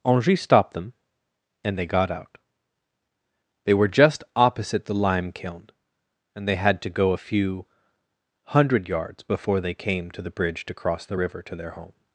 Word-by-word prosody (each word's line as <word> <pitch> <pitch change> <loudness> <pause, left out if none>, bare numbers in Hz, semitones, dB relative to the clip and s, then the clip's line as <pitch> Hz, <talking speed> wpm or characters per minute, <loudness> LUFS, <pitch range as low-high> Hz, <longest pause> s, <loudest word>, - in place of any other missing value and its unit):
Henri 125 +9 +4
stopped 185 - +4
them 90 +9 -9 0.7
and 100 -2 -3
they 90 - -2
got 95 +2 +1
out. - - -11 1.3
They 100 - +5
were 105 +1 +4
just 145 +9 +5
opposite 120 -2 +2
the 105 - -4
lime 95 -3 0
kiln, 85 -2 -12 0.7
and 100 0 -10
they 100 - +2
had 95 -1 +2
to - - -6
go 95 +1 +1
a - - -1
few. 95 -2 -3 0.8
hundred 130 -9 +3
yards 80 - -6
before 100 -1 -1
they 90 -1 -5
came 90 -4 -4
to - - -12
the - - -9
bridge 85 -1 -4
to - - -9
cross 85 0 -4
the 95 - -6
river 90 -1 -4
to - - -12
their - - -10
home. - - -17
95 Hz, 180 wpm, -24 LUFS, 90-105 Hz, 1.3 s, They